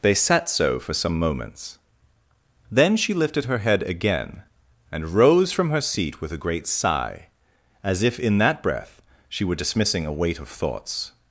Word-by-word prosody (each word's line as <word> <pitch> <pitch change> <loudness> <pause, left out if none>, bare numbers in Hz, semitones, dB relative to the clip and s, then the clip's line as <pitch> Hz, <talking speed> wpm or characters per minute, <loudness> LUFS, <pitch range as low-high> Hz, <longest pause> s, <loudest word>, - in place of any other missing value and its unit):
They 100 -1 +4
sat - - +4
so 65 - +1
for - - -5
some 85 -1 -1
moments. 80 -6 -5 0.9
Then 195 +8 +5
she 220 -1 +1
lifted 155 -4 -1
her 125 -1 -1
head 105 -3 +2
again 90 -1 -3 0.5
and 80 +1 -7
rose 170 - +6
from 185 -4 0
her 155 0 0
seat 95 - -2
with - - -8
a - - -9
great 85 -1 -4
sigh, - - -1 0.6
as 95 -1 -1
if 120 +1 +1
in 110 -4 +1
that 110 - +3
breath - - -5 0.3
she - - -4
were 90 -2 -1
dismissing 105 -7 0
a 75 - -5
weight 85 +2 -2
of 70 - -14
thoughts. - - -6
100 Hz, 175 wpm, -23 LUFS, 85-140 Hz, 0.9 s, rose